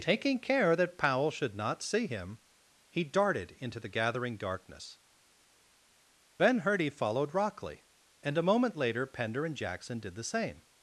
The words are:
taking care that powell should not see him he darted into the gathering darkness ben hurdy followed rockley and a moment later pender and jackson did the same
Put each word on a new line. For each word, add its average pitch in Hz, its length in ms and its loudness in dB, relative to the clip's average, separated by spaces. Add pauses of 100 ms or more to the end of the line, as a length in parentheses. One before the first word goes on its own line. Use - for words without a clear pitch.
taking 233 380 2
care 233 360 4
that 175 220 0
powell 143 340 2
should 117 240 -4
not 110 280 -4
see 220 240 0
him 104 320 -8 (500)
he 170 140 -2
darted 156 560 0
into 120 200 -8
the 113 80 -12
gathering 117 480 0
darkness - 640 -8 (1400)
ben 226 220 6
hurdy 175 300 2
followed 131 440 0
rockley 196 500 -4 (400)
and 143 140 -2
a 170 60 2
moment 226 340 2
later 123 300 0
pender 120 380 -4
and 160 120 -6
jackson 98 420 -6
did 98 160 -10
the 113 80 -10
same 151 400 -6 (200)